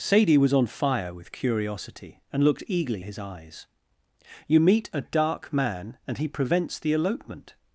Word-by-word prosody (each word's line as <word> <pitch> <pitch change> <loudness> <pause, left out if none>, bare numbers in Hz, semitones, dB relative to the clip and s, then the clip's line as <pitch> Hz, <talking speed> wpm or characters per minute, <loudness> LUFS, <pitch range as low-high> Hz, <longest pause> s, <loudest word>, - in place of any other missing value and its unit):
Sadie 200 -8 +6
was 140 -1 +4
on 135 -3 +4
fire 120 -6 -2
with 85 -1 -16
curiosity 105 -5 -5
and 140 +1 +2
looked 150 0 +3
eagerly 130 - -2
his 105 +3 -10
eyes. 90 -5 -12 0.8
"You 160 +1 +6
meet 205 +6 +4
a 145 - -2
dark 155 +3 -1
man 115 - -2
and - - -5
he 155 +1 -2
prevents 155 +5 -1
the 155 -1 0
elopement." 185 - -3
140 Hz, 165 wpm, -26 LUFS, 105-160 Hz, 0.8 s, Sadie